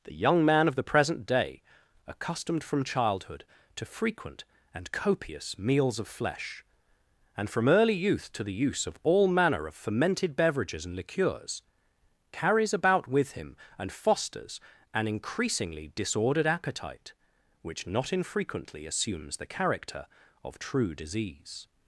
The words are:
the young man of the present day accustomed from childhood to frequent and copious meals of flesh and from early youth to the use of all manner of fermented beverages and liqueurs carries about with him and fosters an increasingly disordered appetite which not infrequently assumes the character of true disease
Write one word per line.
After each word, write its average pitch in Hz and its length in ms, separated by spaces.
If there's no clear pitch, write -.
the - 120
young 143 280
man 156 240
of 143 80
the 131 140
present 147 380
day 92 340
accustomed - 560
from 143 200
childhood 101 600
to - 100
frequent - 580
and 90 200
copious - 680
meals 127 400
of 104 80
flesh - 560
and 101 140
from 117 180
early 214 280
youth 170 380
to 107 120
the 101 80
use 107 340
of 87 160
all 190 240
manner 165 400
of 78 80
fermented 156 640
beverages 139 480
and 87 100
liqueurs 92 680
carries 214 420
about 190 340
with 135 260
him 73 240
and 92 140
fosters - 720
an 110 140
increasingly 101 880
disordered 127 520
appetite - 680
which - 240
not 107 280
infrequently 170 720
assumes 78 500
the - 120
character - 600
of 69 140
true 107 360
disease 80 720